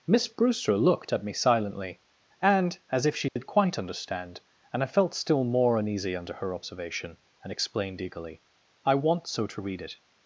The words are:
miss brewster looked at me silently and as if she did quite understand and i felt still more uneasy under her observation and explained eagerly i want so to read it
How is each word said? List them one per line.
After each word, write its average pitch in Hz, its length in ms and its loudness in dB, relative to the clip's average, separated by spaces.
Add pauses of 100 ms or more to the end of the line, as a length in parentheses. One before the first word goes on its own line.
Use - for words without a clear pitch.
miss 226 200 4
brewster 226 500 2
looked 135 360 2
at 98 100 -2
me 101 80 -6
silently 98 680 0 (420)
and 190 380 2 (120)
as 131 140 0
if 151 100 2
she - 140 -2
did 123 220 -4
quite 196 320 2
understand 90 640 -8 (320)
and 127 100 -2
i 135 40 0
felt - 280 2
still 143 280 2
more 123 360 4
uneasy 98 360 -2
under 87 200 -8
her 92 200 -6
observation 85 640 -10 (260)
and 98 80 -10
explained 95 500 -6
eagerly 85 420 -10 (420)
i 139 100 4
want 156 320 0
so 110 200 -2
to - 140 -8
read 95 200 -6
it 78 160 -12 (280)